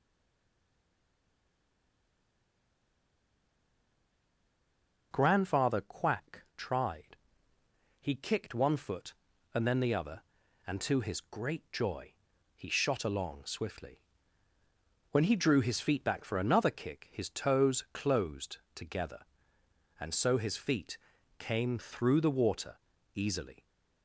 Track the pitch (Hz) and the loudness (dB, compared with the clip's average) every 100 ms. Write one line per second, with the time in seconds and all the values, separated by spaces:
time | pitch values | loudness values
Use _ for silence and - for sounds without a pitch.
0 | _ _ _ _ _ _ _ _ _ _ | _ _ _ _ _ _ _ _ _ _
1 | _ _ _ _ _ _ _ _ _ _ | _ _ _ _ _ _ _ _ _ _
2 | _ _ _ _ _ _ _ _ _ _ | _ _ _ _ _ _ _ _ _ _
3 | _ _ _ _ _ _ _ _ _ _ | _ _ _ _ _ _ _ _ _ _
4 | _ _ _ _ _ _ _ _ _ _ | _ _ _ _ _ _ _ _ _ _
5 | _ - 143 196 190 143 123 110 - - | _ 2 4 4 4 4 4 2 -4 -2
6 | 160 117 _ - - - - 127 120 80 | -2 -2 _ -20 -20 -16 -2 0 0 -4
7 | - - _ _ _ _ _ _ _ _ | -14 -20 _ _ _ _ _ _ _ _
8 | - 135 - 214 - 117 139 151 - 90 | -6 -4 -2 -2 -2 0 0 0 -4 -8
9 | - - _ _ _ 117 117 127 123 101 | -8 -20 _ _ _ 0 2 2 2 0
10 | 73 80 _ _ _ _ - 95 - 139 | -2 -12 _ _ _ _ -8 -6 0 0
11 | 107 87 _ 107 123 165 _ - 110 71 | 0 -6 _ -8 -6 -6 _ -2 -2 -2
12 | 65 _ _ _ _ _ 90 - - 131 | -12 _ _ _ _ _ -4 -2 0 -2
13 | 110 101 87 71 - - 113 - 65 65 | -2 -2 -4 -8 -10 -6 -6 -6 -18 -18
14 | _ _ _ _ _ _ _ _ _ _ | _ _ _ _ _ _ _ _ _ _
15 | _ 143 165 220 170 143 123 - - 147 | _ 2 4 4 6 6 4 0 0 0
16 | - 117 - 95 98 196 170 - 85 73 | 0 -4 -2 0 4 4 2 -2 -12 -12
17 | - - 95 - 143 135 135 131 - - | -14 -8 -8 -4 0 4 4 2 -6 -4
18 | - 127 85 69 - - _ - 82 95 | 0 0 0 -6 -12 -14 _ -16 -8 -6
19 | 82 - - _ _ _ _ _ _ - | -6 -8 -18 _ _ _ _ _ _ -12
20 | 82 - 127 123 104 - - 120 - - | -6 0 2 2 0 -4 -2 -4 -4 -16
21 | _ _ _ _ - 113 123 120 - - | _ _ _ _ -2 0 0 -4 -8 0
22 | 120 147 156 131 113 98 - - _ _ | 2 4 2 4 2 2 -8 -14 _ _
23 | _ - 104 87 65 - _ _ _ _ | _ -4 -2 -2 -8 -16 _ _ _ _